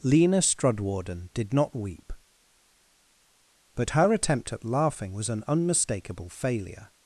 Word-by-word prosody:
Lena 165 +8 +5
Strudwarden 100 - 0
did 115 -2 -5
not 145 0 +2
weep, 100 -8 -10 1.6
but 120 -1 -2
her 165 +8 +5
attempt 155 - 0
at - - -10
laughing 130 -5 -1
was 110 +4 -4
an 110 -2 -5
unmistakable 150 - 0
failure. 110 -2 -6
120 Hz, 120 wpm, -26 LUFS, 100-150 Hz, 1.6 s, Lena